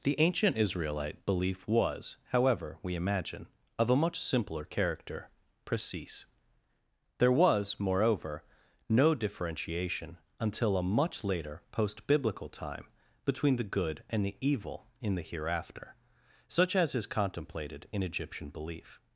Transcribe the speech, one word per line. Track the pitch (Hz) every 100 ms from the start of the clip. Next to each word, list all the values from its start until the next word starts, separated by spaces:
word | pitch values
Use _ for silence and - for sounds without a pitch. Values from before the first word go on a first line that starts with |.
The | 135 -
ancient | 165 - 202 110
Israelite | 104 90 78 73 73 - -
belief | 92 92 92 -
was, | 113 87 71 - - _
however, | 123 131 107 78 76
we | 92
imagine, | 85 92 101 87 82 - _ _ -
of | 113
a |
much | 127 165 -
simpler | - 127 107 78
character; | 76 - 90 82 - 80 - _ _ _
precise | - 113 - 82 - - - _ _ _ _ _ _ _ _ _
there | 123
was, | 127 175 107 101 -
moreover, | 98 92 113 101 80 73 _ _ _ _ _
no | 113 156
differentiation | 139 107 - 85 82 - 85 90 - 78 82 _ _
until | 110 - 113
a | 95
much | 90 113 170 -
later | 101 90 76 78 _
post | - 104 - -
biblical | 147 120 - 76
time | - 78 73 - _ _ _
between | - 135 147 123
the |
good | 104 98 82 76 -
and | 110
the | 98 -
evil | 139 135 78 - - _
in | 110
the | 92
Hereafter, | 80 80 78 85 - - - - _ _ _ _ _
such | - 180
as | 190 160
is | 123
contemplated | - - 98 - 78 82 73 73 -
in | 104
Egyptian | 92 - 78 - 73
belief. | 78 78 82 - - _